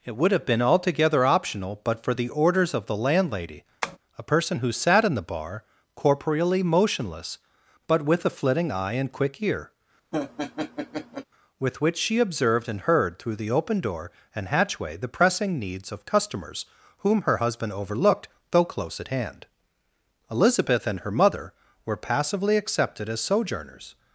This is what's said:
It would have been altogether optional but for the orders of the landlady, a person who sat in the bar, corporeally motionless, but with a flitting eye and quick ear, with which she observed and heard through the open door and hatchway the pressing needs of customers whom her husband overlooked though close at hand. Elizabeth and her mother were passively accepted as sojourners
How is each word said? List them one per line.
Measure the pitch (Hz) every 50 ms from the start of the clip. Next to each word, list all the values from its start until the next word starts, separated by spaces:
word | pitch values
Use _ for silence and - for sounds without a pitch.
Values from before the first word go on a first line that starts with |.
| _
It | - 107
would | 113 156 196
have | 202 170 -
been | - 117 113 123
altogether | 123 156 185 185 185 151 156 156 160 156 135 127
optional | 135 156 185 - - - 104 95 92 104 - _
but | 117 113 113 -
for | -
the | 123 120 120 123
orders | - 151 151 170 175 185 180 165 -
of | 117 101
the | - 110
landlady, | 104 113 135 156 185 190 147 107 92 85 80 78 76 _ _ _ _ - - - _ _ _ _ -
a |
person | - - 151 165 165 - 185 131
who | 123 123
sat | 110 - - 170 180 214 226
in | 202 147
the | 104
bar, | 80 - 92 80 78 80 95 107 _ _ _ _ _ _ _
corporeally | - - 147 143 143 - 160 151 151 170 180 185 190
motionless, | 190 175 160 175 208 202 - - 127 92 80 82 - - - _ _ _ _ _ _ _ _ _ _ -
but | 160 160
with | 147 143 165 170 -
a | 170
flitting | - - - 131 131 160 175 160
eye | 98 95 95 98
and | 113 131 135 131
quick | - - 139 139 139 -
ear, | 214 196 127 80 73 - _ _ _ _ _ _ _ _ - - 277 - - - - - _ - 302 - - - - - - 302 - - - 277 - _ _ _ _ _ _ _
with | 131 127 - -
which | 147 165 170 -
she | - - 220 233
observed | 240 190 160 - 139 117 113 117 113 -
and | 107 98
heard | - - 170 151 107 87 85 -
through | - 117 107
the | 101 110 104
open | 117 147 160 - 220 202
door | 135 107 87 78 82 90 _ _ _ _ _
and | 110 98 107
hatchway | 131 160 202 196 - - 95 78 78
the | 92 113
pressing | 120 - - 175 185 - - 214 196 180 135
needs | 107 92 90 95 - -
of | 107 95 _
customers | - - 208 - - - 104 78 78 76 - - _ _ _ _ _ _ _
whom | - 196 220 208
her | - - 117 104
husband | 117 117 113 - 117 107
overlooked | 98 101 101 92 104 113 175 208 - - - - _ _ _ _
though | - 170 170
close | 175 - - 87 82 - -
at | - -
hand. | - 131 113 80 67 - - _ _ _ _ _ _ _ _ _ _ _ _ _ _ _ _ _
Elizabeth | 113 117 170 247 240 - - - 127 113 -
and | 113 101 90
her | - 104
mother | 98 127 185 202 - 73 73 - _ _ _ _ _ _ _
were | 113 107
passively | - - - 120 135 147 - - 185 190 202 214
accepted | 214 208 - - - 135 - - - 107 104
as | 113 113
sojourners | - - 196 220 226 - 107 80 76 67 65 - - - - _ _ _